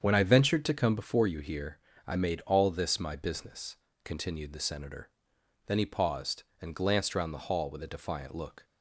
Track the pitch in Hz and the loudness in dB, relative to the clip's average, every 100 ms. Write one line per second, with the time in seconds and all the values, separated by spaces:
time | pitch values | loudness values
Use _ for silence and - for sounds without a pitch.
0 | 101 101 95 127 139 160 147 147 117 110 | 6 4 8 8 8 2 0 2 2 2
1 | - 123 107 78 73 76 73 - _ - | 0 2 2 0 -6 -6 -6 -10 _ -18
2 | - 90 90 85 - 98 98 85 87 - | -4 0 0 -2 2 4 4 2 -2 -2
3 | 82 73 87 80 - - - - _ _ | -4 -4 -4 -6 -10 -14 -14 -16 _ _
4 | - 78 92 80 73 76 - 71 71 71 | -10 -6 -6 -6 -8 -6 -6 -6 -10 -12
5 | - _ _ _ _ _ - 104 104 - | -16 _ _ _ _ _ -2 0 0 0
6 | 87 69 - - _ _ 85 80 95 101 | 0 -2 -8 -10 _ _ -10 -2 2 2
7 | - 95 82 73 - 90 73 73 80 - | 0 -2 -4 -6 -4 -4 -4 -8 -10 -10
8 | - 76 67 80 73 - _ _ | -6 -8 -6 -8 -10 -12 _ _